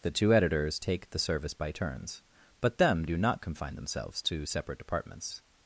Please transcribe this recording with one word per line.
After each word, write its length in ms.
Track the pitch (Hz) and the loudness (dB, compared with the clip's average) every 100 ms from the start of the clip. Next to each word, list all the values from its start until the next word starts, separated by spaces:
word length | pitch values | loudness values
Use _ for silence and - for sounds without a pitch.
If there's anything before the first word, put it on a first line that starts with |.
The 100 | 87 | 0
two 220 | - 104 | 2 6
editors 460 | 110 87 78 76 - | 8 6 4 0 -2
take 320 | - 90 - | -2 -2 -2
the 80 | 90 | -4
service 340 | - 80 76 | 0 0 -2
by 180 | - 78 | -4 -6
turns, 520 | - 85 65 - - _ - - _ | -2 -4 -4 -10 -12 _ -20 -20 _
but 200 | 120 - | -2 4
them 260 | 147 85 | 4 4
do 120 | 80 85 | 0 2
not 260 | 113 - | 0 0
confine 320 | - 78 69 | -6 -6 -8
themselves 480 | - 76 - - - | -8 -6 -6 -6 -6
to 240 | - 80 73 | -4 -4 -4
separate 320 | 78 - 65 | -6 -6 -10
departments. 640 | - 85 - - - - _ _ | -4 -4 -4 -12 -12 -12 _ _